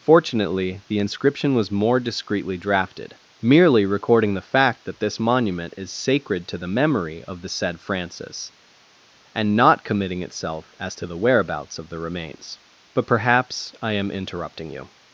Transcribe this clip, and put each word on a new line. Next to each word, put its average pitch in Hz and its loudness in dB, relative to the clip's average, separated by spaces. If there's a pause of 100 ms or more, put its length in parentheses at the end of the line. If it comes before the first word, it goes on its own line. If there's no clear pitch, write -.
Fortunately 95 2
the 104 -2
inscription 135 0
was 110 0
more 110 2
discreetly 104 -4
drafted, 95 -4 (220)
merely 131 6
recording 104 2
the 95 -4
fact 131 0
that - -10
this 104 -2
monument 113 0
is 95 -12
'sacred 107 -2
to 101 -8
the 87 -8
memory 98 -2
of 90 -10
the 95 -10
said 87 -4
Francis,' - -8 (800)
and 104 0
not 135 6
committing 95 -2
itself - -8
as 92 -8
to 95 -10
the 85 -10
whereabouts 87 0
of 80 -14
the 82 -10
remains. 82 -10 (340)
But 123 0
perhaps 123 0
I 110 -2
am 101 -2
interrupting 85 -8
you." 67 -12 (240)